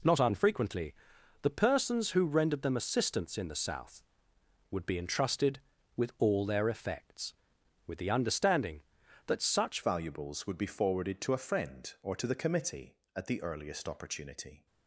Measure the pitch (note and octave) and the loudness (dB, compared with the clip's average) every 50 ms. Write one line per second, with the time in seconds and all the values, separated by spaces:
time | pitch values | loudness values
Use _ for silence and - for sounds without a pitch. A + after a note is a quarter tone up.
0 | - D#3+ E3+ D3 B2+ A#2 G2+ - - G#3 G#3 - A#2 F#2+ - F#2 E2 D2+ - - | 6 6 6 6 6 4 4 4 4 2 4 2 -2 -2 -2 -4 -6 -6 -8 -16
1 | - - - - - - - - - C#3+ - - G3+ A#3+ C#4 C4 - - A#3+ A#3 | -20 -20 -20 -20 -20 -20 -20 -4 -4 -2 2 4 4 4 6 4 2 2 0 0
2 | A3 - - F3+ F#3 D#3+ C#3+ D#3+ D#3 D#3+ D3 C#3 C#3 C#3 C3 A#2+ - - - B3 | 0 2 2 4 4 4 4 4 4 4 0 0 0 0 0 0 -2 0 0 0
3 | - - - G#2+ E2+ - - A2+ F#2 D#2+ D2+ - - - D#2 C2 B1 - - - | 0 0 -2 -2 -4 -2 -4 -6 -4 -4 -4 -4 -4 -4 -4 -6 -8 -12 -18 -20
4 | _ _ _ _ _ _ _ _ _ _ _ _ _ _ - F#2+ - - F#2 F2 | _ _ _ _ _ _ _ _ _ _ _ _ _ _ -6 -4 -2 -2 -2 -2
5 | F2 F2+ - - C#3 B2 - - D3 C#3 C3+ - - _ _ _ _ _ _ - | -2 -2 0 0 2 0 2 2 2 0 0 -2 -16 _ _ _ _ _ _ -2
6 | A#2+ A#2+ - - A#2+ G#2+ G2+ G2 G2+ G2+ G#2 G#2 G#2+ A2+ A2+ - - - F2 - | -2 -2 0 2 2 4 4 2 2 2 2 2 2 0 -2 -2 -4 -6 -6 -6
7 | _ _ - - - - - _ _ _ _ _ _ _ _ _ _ - E2+ - | _ _ -12 -10 -10 -10 -10 _ _ _ _ _ _ _ _ _ _ -12 -8 -4
8 | F2+ F#2+ G#2+ C3 B2 - - - - G3 F3+ D3+ G#2+ F2 D#2+ D2 _ _ _ _ | 0 0 2 2 2 0 0 2 4 4 4 4 2 -2 -6 -10 _ _ _ _
9 | _ - - - _ - - A3 - - - G3+ A3 - - - - A2 - E2+ | _ -20 -20 -16 _ -2 -2 0 2 2 2 2 0 0 -4 -2 0 0 0 0
10 | E2 D#2 C#2+ D2+ D2 C#2+ D2 - - - F#2 E2 G2+ F#2+ - - G#2 F#2+ F#2 F#2 | -2 -4 -6 -6 -8 -6 -6 -6 -4 -6 -2 -2 -2 -4 0 2 2 2 2 2
11 | F2+ G2 F#2+ - - - C3 B2+ - - G3+ F3 G2 C#2 C2 C2 - - - _ | 0 -2 -4 -2 0 0 0 0 0 -2 -2 -2 -2 -4 -8 -12 -14 -14 -16 _
12 | - G2 F#2 - - A#2 C3 - - D#3+ E3+ E3+ - - - C#2 B1+ - _ _ | -6 -6 -4 -4 -2 -2 -2 0 0 0 0 0 -2 -4 -8 -8 -14 -16 _ _
13 | _ _ _ F#2+ F#2 - B2+ - - E2+ D#2 D2 D2+ D2+ D2+ - - - C#2+ - | _ _ _ -8 -4 -4 -4 -4 -2 -6 -6 -6 -8 -8 -10 -8 -8 -8 -8 -8
14 | F2 - - - D2 C#2+ C#2 - - C2 C#2+ - _ _ _ _ _ | -8 -10 -8 -10 -10 -12 -12 -12 -14 -14 -16 -20 _ _ _ _ _